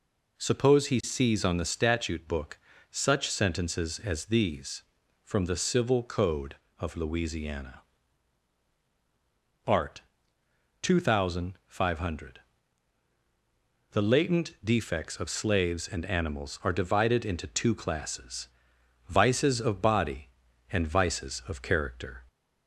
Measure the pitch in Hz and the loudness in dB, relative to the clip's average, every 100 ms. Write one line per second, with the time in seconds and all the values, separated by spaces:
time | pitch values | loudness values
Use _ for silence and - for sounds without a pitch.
0 | _ _ _ _ - 117 139 143 139 120 | _ _ _ _ -2 2 6 6 4 -2
1 | - - 123 104 95 87 85 - 117 120 | -2 0 2 2 2 0 -2 0 2 2
2 | - 82 - 82 73 - _ - _ - | -2 -6 -2 -4 -4 -16 _ -20 _ -4
3 | - 143 - - 101 82 87 - 82 - | 0 0 0 0 0 0 -4 -2 -4 -4
4 | 104 78 - 113 95 71 67 - _ _ | -6 -6 0 0 0 -4 -12 -14 _ _
5 | _ _ - 107 90 87 - 123 117 123 | _ _ -2 0 0 -2 0 0 2 0
6 | 120 - 98 76 69 - _ _ 87 87 | 0 0 2 0 -6 -14 _ _ -8 -4
7 | 80 85 82 80 76 71 65 - _ _ | -2 -2 -2 -4 -6 -8 -10 -16 _ _
8 | _ _ _ _ _ _ _ _ _ _ | _ _ _ _ _ _ _ _ _ _
9 | _ _ _ _ _ _ - 98 76 - | _ _ _ _ _ _ 2 2 2 -10
10 | _ _ _ _ _ _ _ _ - 180 | _ _ _ _ _ _ _ _ 0 2
11 | 170 107 92 87 90 - _ - 92 80 | 4 2 2 -2 -6 -10 _ -2 0 0
12 | 87 73 69 - _ _ _ _ _ _ | -4 -6 -12 -20 _ _ _ _ _ _
13 | _ _ _ _ _ _ _ _ _ 107 | _ _ _ _ _ _ _ _ _ -2
14 | 104 135 185 170 160 - 101 117 - 82 | 4 2 4 0 -2 -6 0 0 0 -6
15 | 76 - 80 - 110 101 90 85 - 92 | -6 -8 -8 -4 2 2 2 -2 -6 -6
16 | 90 87 80 71 73 - 98 87 90 104 | -2 -2 -2 -4 -10 -4 -2 0 2 2
17 | 113 120 110 90 - - 120 110 - 78 | 4 2 0 -6 -4 0 0 0 -2 -4
18 | - - 62 - - _ _ _ _ _ | -6 -12 -12 -14 -14 _ _ _ _ _
19 | - 95 113 127 147 120 117 98 110 107 | 0 4 4 4 0 2 -2 2 4 4
20 | 76 67 - _ _ _ _ - 78 90 | 0 -4 -12 _ _ _ _ -2 2 2
21 | 90 - 69 - - - - 85 69 - | 2 0 -8 -12 -10 -10 0 0 0 -8
22 | - - - _ _ _ | -14 -14 -20 _ _ _